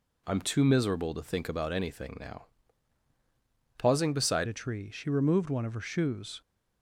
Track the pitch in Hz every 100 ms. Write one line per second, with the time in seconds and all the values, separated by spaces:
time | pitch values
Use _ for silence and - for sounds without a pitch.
0 | _ _ - 98 - - 139 131 110 87
1 | 82 78 73 90 80 82 78 90 87 -
2 | - - - - - _ _ _ _ _
3 | _ _ _ _ _ _ _ - 123 143
4 | 160 139 120 85 104 110 - 107 101 -
5 | 151 143 143 180 160 131 113 113 - -
6 | 156 104 101 - _ _ _ _